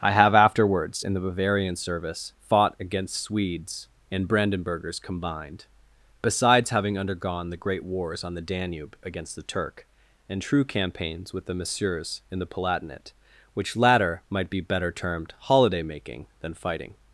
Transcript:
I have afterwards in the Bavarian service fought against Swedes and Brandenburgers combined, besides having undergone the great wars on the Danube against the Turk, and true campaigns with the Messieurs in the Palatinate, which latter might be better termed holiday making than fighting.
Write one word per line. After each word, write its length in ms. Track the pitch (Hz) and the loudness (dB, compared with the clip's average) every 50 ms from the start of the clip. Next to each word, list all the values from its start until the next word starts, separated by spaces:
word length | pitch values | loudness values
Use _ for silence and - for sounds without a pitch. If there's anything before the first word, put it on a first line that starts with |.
| - | 2
I 80 | 101 | 4
have 220 | 101 104 104 104 101 | 6 8 8 10 10
afterwards 680 | 107 107 107 - - 107 101 98 87 80 92 - - | 10 8 8 6 4 4 4 4 2 0 -2 -6 -6
in 100 | - 98 | -4 -2
the 80 | 98 92 | -2 -2
Bavarian 560 | 90 95 90 90 95 101 101 101 98 92 90 | -2 -2 -2 0 2 2 2 2 2 0 -4
service 560 | - - - 87 85 82 80 85 - - - _ _ _ | -4 -4 -4 -4 -4 -4 -6 -8 -8 -12 -14 _ _ _
fought 260 | - 110 104 104 95 - - | 2 4 6 6 4 2 -6
against 420 | 98 87 - 95 95 87 - - | -8 -4 -4 -4 -4 -4 -8 -8
Swedes 640 | - - 104 107 101 92 87 80 85 - - - - _ _ _ _ _ | -6 -2 -2 0 0 0 -2 -6 -8 -10 -14 -14 -14 _ _ _ _ _
and 200 | 95 95 92 90 | -4 -4 0 2
Brandenburgers 720 | 110 107 104 101 98 92 87 87 85 80 80 82 82 - | 2 2 2 2 0 -2 -4 -6 -6 -6 -6 -8 -10 -10
combined, 640 | - - 92 87 85 85 80 78 78 71 80 - - _ _ _ _ _ _ _ _ _ _ _ | -8 -8 -8 -6 -6 -6 -8 -8 -10 -12 -16 -18 -20 _ _ _ _ _ _ _ _ _ _ _
besides 480 | - 117 - - 127 120 123 123 120 - | -2 -2 0 2 6 6 6 6 4 2
having 280 | 123 107 98 104 104 | -2 0 0 0 -2
undergone 520 | 95 95 95 95 87 - 92 87 87 87 87 | -2 -2 -4 -4 -4 -4 -4 -4 -4 -6 -8
the 80 | 87 | -10
great 260 | 85 - 101 95 92 - | -6 -4 -2 -2 -2 -4
wars 400 | 92 92 92 90 80 80 - - | -6 -4 -4 -4 -4 -6 -8 -8
on 100 | 87 87 | -8 -8
the 80 | 85 | -8
Danube 540 | 82 82 95 90 92 90 85 78 76 71 - _ - | -6 -6 -6 -4 -4 -6 -6 -8 -12 -14 -16 _ -14
against 320 | 95 - 85 80 - - | -10 -10 -10 -10 -10 -14
the 80 | 82 78 | -14 -12
Turk, 440 | - - 98 82 - _ - - _ _ _ _ _ _ _ _ - | -8 -6 -4 -6 -6 _ -16 -20 _ _ _ _ _ _ _ _ -8
and 120 | 98 98 | -8 -6
true 220 | - - 139 143 135 | -2 0 2 2 2
campaigns 720 | 135 - 104 95 90 - - 90 80 80 85 92 - - | 0 -2 -2 -2 -2 -4 -6 -6 -6 -6 -8 -12 -10 -10
with 140 | 95 - | -10 -6
the 60 | - 90 | -6 -6
Messieurs 680 | 90 85 - - - 107 98 90 80 80 - - - _ _ | -6 -4 -6 -4 -2 -2 -2 -2 -4 -6 -10 -12 -12 _ _
in 80 | 95 92 | -6 -6
the 80 | 90 | -6
Palatinate, 640 | - - 95 90 92 90 78 80 78 65 - _ - _ _ _ _ _ - _ _ _ | -6 -6 -4 -2 -2 -2 -2 -4 -8 -14 -16 _ -20 _ _ _ _ _ -20 _ _ _
which 220 | 104 95 - - | -6 -6 -4 0
latter 460 | 113 120 123 123 117 98 85 85 90 _ _ | 4 6 6 6 6 4 2 -2 -6 _ _
might 200 | 98 98 95 - | -4 -4 -2 -2
be 120 | - 95 | -4 -6
better 280 | 82 _ 98 90 90 87 | -2 _ -2 -2 -2 -2
termed 440 | - - - 90 85 82 82 - - | -4 -4 -4 -4 -4 -4 -6 -10 -16
holiday 440 | _ - - 135 135 127 107 92 85 | _ 2 4 6 8 8 6 4 0
making 460 | 80 78 76 73 - - 58 64 - _ _ _ | -4 -6 -8 -10 -12 -12 -14 -14 -16 _ _ _
than 140 | - 82 80 | -10 -10 -10
fighting. 400 | - - 92 82 80 67 - - _ _ _ | -6 -6 -4 -4 -4 -8 -12 -16 _ _ _